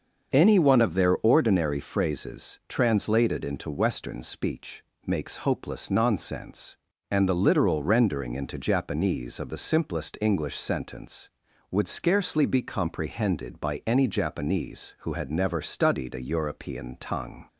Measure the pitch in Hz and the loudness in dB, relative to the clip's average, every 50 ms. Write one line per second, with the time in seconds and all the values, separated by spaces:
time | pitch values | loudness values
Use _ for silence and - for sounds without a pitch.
0 | _ _ _ _ _ _ - 135 170 214 214 190 151 139 135 120 113 92 80 92 | _ _ _ _ _ _ 4 6 6 8 6 6 8 8 8 6 6 4 4 4
1 | 90 90 92 - - 110 131 160 131 113 101 87 80 73 73 73 - - - 107 | 4 4 4 4 4 4 4 4 4 4 4 4 2 0 -2 -4 -6 -4 -2 0
2 | 90 80 73 67 - 60 58 53 - - - _ _ _ - - 123 117 110 101 | 0 0 -2 -4 -6 -10 -12 -12 -14 -16 -18 _ _ _ -2 0 2 4 4 2
3 | - - 107 117 120 101 85 69 67 71 71 - - 80 73 73 107 120 - - | 2 2 2 2 2 2 0 -2 -2 -4 -6 -4 -6 -6 -2 0 0 0 0 -4
4 | - - 55 60 - - - _ - 87 65 - - - - - _ _ _ _ | -8 -8 -8 -8 -10 -12 -6 _ -2 -2 -2 -4 -12 -18 -18 -18 _ _ _ _
5 | _ - 90 80 - - - - - 143 131 127 - - 67 64 - - 98 110 | _ -2 -2 -2 -2 -8 -12 -4 0 -2 -2 0 -2 -8 -8 -8 -4 0 0 2
6 | 113 123 107 - - - 71 58 50 55 - - - - - _ _ _ _ _ | 4 2 2 0 -2 -6 -8 -8 -10 -12 -14 -16 -16 -16 -18 _ _ _ _ _
7 | _ _ 101 98 98 92 90 87 98 139 185 165 120 92 80 76 71 82 107 120 | _ _ 2 2 2 4 2 2 2 2 4 4 4 2 2 2 2 2 4 4
8 | 123 98 73 69 65 60 62 69 69 69 - 71 - - 101 90 - - 76 78 | 4 2 2 -2 -4 -4 -4 -4 -4 -4 -6 -4 0 0 0 0 0 -2 -2 0
9 | 92 98 80 65 60 60 60 - 76 64 76 80 - - 156 160 160 - 90 80 | 2 2 0 0 -4 -8 -8 -8 -6 -6 -6 -8 -2 0 0 0 0 0 -4 -4
10 | 76 - - - 107 107 104 80 76 71 - - - - 95 76 67 - - 57 | -4 -6 -6 -2 2 2 2 2 0 -4 -4 -8 -4 -4 -4 -4 -4 -8 -10 -14
11 | 55 - - - - _ _ _ _ _ _ _ _ _ - 98 101 - - - | -14 -14 -14 -16 -16 _ _ _ _ _ _ _ _ _ -2 0 0 0 -4 -2
12 | - 165 190 202 190 - - 156 147 107 92 131 123 - - - 87 80 - - | 0 2 2 2 0 0 0 0 0 2 0 -2 -2 -2 -2 -2 -2 -2 -2 -4
13 | 82 76 - 110 110 101 90 - 64 62 65 - - 76 73 71 _ 110 117 135 | -6 -6 -2 -2 0 0 0 0 -4 -10 -8 -4 -4 -4 -4 -2 _ 0 2 2
14 | 139 110 - 104 87 78 - - 73 73 95 87 69 53 - - - - - _ | 2 2 0 -2 -2 -2 -2 -4 -2 0 0 0 -2 -4 -10 -14 -14 -16 -18 _
15 | - 85 73 82 76 67 76 87 95 90 85 78 76 - - - 160 156 123 76 | -6 -6 -4 -4 -4 -2 0 0 0 0 -2 -4 -4 -6 -2 0 0 0 0 0
16 | 65 62 62 64 64 65 80 82 78 73 71 _ - - 65 62 64 62 65 - | -4 -6 -8 -8 -4 -2 -2 -2 -2 -4 -6 _ -8 -8 -8 -6 -8 -10 -10 -10
17 | - - - 71 62 57 53 62 - _ _ | -6 -6 -6 -6 -6 -8 -12 -16 -18 _ _